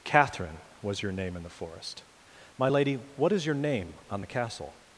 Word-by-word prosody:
"Catherine 95 - +5 0.2
was 100 -1 -2
your 100 - -2
name 95 -1 -4
in 85 - -9
the 85 - -12
forest, - - -9 0.5
my 130 0 +5
lady, 140 0 +5 0.2
what 150 +7 +4
is 195 -7 +3
your 155 -2 +2
name 125 - 0
on 100 0 -4
the 95 - -8
castle?" 120 +3 -4
115 Hz, 195 wpm, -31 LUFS, 95-140 Hz, 0.5 s, Catherine